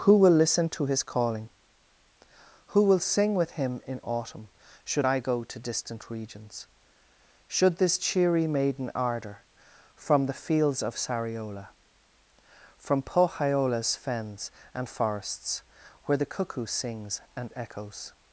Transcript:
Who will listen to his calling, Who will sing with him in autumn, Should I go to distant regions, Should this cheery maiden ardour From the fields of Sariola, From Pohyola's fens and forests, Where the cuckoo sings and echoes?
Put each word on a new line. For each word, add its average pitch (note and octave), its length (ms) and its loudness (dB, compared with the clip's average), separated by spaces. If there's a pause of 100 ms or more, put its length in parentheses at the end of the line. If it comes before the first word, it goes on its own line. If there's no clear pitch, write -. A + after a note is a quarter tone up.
Who G#3 120 10
will F#3 160 10
listen D#3+ 360 4
to - 180 -2
his C3+ 160 0
calling, A2+ 480 -2 (1200)
Who G#3 80 6
will G3 160 6
sing G#3 380 0
with F3 160 0
him B2+ 340 -2
in C3 140 -8
autumn, A#2 500 -6 (340)
Should C#3 220 -2
I C3 160 2
go B2 240 -2
to - 160 -12
distant A#2 500 -8
regions, A2 600 -12 (800)
Should F3+ 300 2
this F3+ 180 2
cheery E3+ 500 2
maiden C#3 480 -2
ardour A#2+ 480 -4 (540)
From C#3 300 2
the C3 120 -6
fields D3+ 440 0
of A2+ 120 -4
Sariola, A2+ 720 -6 (1080)
From C#3 260 -2
Pohyola's C#3 960 0
fens A2 560 -8 (200)
and B2+ 160 -6
forests, - 760 -4 (420)
Where C#3+ 120 2
the C#3 140 -4
cuckoo C3 360 -6
sings A2 540 -8 (140)
and B2 220 -8
echoes? G#2+ 560 -10 (200)